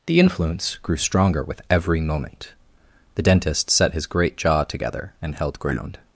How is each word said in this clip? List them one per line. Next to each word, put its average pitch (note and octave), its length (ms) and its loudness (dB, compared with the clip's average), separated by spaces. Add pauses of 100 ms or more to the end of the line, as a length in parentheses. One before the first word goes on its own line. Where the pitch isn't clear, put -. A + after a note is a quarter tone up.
The E3+ 120 4
influence F2+ 640 0
grew E2 160 -2
stronger F2+ 480 2
with - 260 -10
every E2+ 300 2
moment. D#2 540 -6 (600)
The - 60 -4
dentist E2+ 520 2
set - 220 2
his D#2 120 -4
great - 320 -2
jaw D#2 260 2
together - 580 -8
and D2+ 140 -6
held C#2+ 240 -6
ground. - 380 -6 (180)